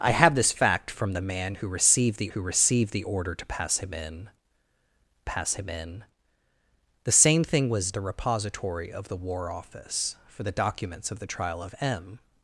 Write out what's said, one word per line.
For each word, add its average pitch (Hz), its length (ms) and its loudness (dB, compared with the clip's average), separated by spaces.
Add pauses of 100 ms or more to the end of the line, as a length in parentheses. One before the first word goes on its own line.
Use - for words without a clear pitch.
I 120 80 4
have 151 220 8
this 127 180 4
fact 101 380 2
from 101 240 -2
the 85 80 -2
man 95 340 -4
who 104 120 -8
received 104 500 4
the 101 140 -4
who 107 120 -6
received 107 500 2
the 98 140 -2
order 90 320 -4
to - 100 -12
pass - 320 -4
him 92 160 -8
in 80 340 -8 (960)
pass - 300 -4
him 98 160 -6
in. 82 320 -8 (1000)
The 120 80 2
same 160 300 8
thing 135 280 2
was 95 220 0
the 104 80 -4
repository 98 880 -4
of 98 180 -10
the 98 80 -6
War 90 340 -4
Office - 640 -8 (100)
for - 160 -12
the 101 80 -2
documents - 600 -2
of 104 80 -8
the 101 80 -10
trial 87 340 -4
of 95 200 -10
M. 110 400 -6 (220)